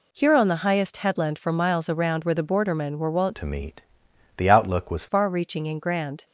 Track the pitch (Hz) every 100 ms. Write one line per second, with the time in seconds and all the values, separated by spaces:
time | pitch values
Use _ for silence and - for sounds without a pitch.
0 | _ - 285 302 202 160 196 202 190 -
1 | 196 185 151 151 170 165 180 170 160 160
2 | 170 160 165 165 156 190 208 160 147 147
3 | 160 165 190 220 73 71 69 - _ _
4 | _ _ _ - 92 110 98 90 - 82
5 | - 202 202 175 175 156 156 156 175 175
6 | 147 143 -